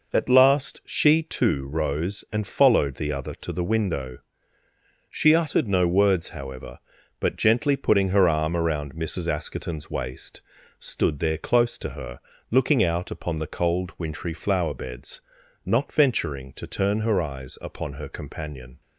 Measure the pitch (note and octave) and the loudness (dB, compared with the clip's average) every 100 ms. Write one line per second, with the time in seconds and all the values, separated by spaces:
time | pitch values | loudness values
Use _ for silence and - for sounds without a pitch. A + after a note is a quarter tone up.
0 | _ A2 - B2+ C3+ C#3 - - - - | _ -2 4 6 6 4 -2 -14 -8 2
1 | D3 D#3+ D#3+ - A#2 C#2 C2+ D2+ D2+ C#2+ | 4 4 0 2 2 2 -2 0 0 0
2 | F2+ G#2 - G#2+ G#2 - C#3 G2 D2 C2 | -2 -4 -4 -4 -4 4 6 6 2 -2
3 | D2+ C#2 D2+ C#2+ - E2 F2 A2+ G2+ D2 | -4 -2 -6 -8 -4 -2 0 0 0 -2
4 | C2 B1 _ _ _ _ _ _ _ _ | -4 -10 _ _ _ _ _ _ _ _
5 | _ - D#3 D#3+ D#3+ D#3+ A#2 F#2+ F2+ F2+ | _ 0 4 4 2 -2 0 2 4 4
6 | G2+ F#2 - D#2 C2+ C2 B1+ B1+ _ _ | 4 2 -2 -8 -8 -8 -10 -14 _ _
7 | _ _ F2+ - G#2+ A#2 D3 C#3 - G2+ | _ _ -4 0 0 2 0 -2 2 2
8 | F#2+ G2 F2+ D#2 D#2 E2+ E2 D2+ D2 D2+ | 4 4 4 4 0 0 0 -2 -4 -4
9 | D#2+ - E2 D2+ - F2+ - D#2+ - D2 | -4 -2 -2 -2 -4 -6 -4 -6 -4 -4
10 | B1+ C2 - - _ - - _ - - | -4 -8 -12 -14 _ -20 -20 _ -10 0
11 | F2 D2 D#2+ D#2 - A#2+ A#2+ - C#2+ C#2+ | 0 2 -2 -2 2 2 2 -2 -8 -6
12 | B1 B1 _ _ _ C3+ - C#3 F2 E2+ | -10 -10 _ _ _ 0 2 2 4 2
13 | F2+ - - D#2+ D#2 - F2 F2 F#2 - | -2 -6 -4 -2 -4 0 0 0 -4 -6
14 | D#2+ D#2 F2 D#2+ - F#2+ E2 C2+ C2 B1+ | -6 -4 -6 -4 -2 0 0 -4 -8 -8
15 | - - _ _ _ _ - A2+ - - | -12 -16 _ _ _ _ 0 0 2 2
16 | C#3 - D#2+ C#2 C2+ - E2 - G2 G#2+ | 4 2 -4 -6 -8 -10 -8 0 0 0
17 | A2 G2 D#2 C2+ C2 - D#2 - D2+ C#2 | 0 0 0 -6 -8 -8 -10 -6 -6 -4
18 | C#2+ - D2 - D2+ C#2+ B1+ C2 _ | -8 -8 -8 -6 -8 -8 -12 -16 _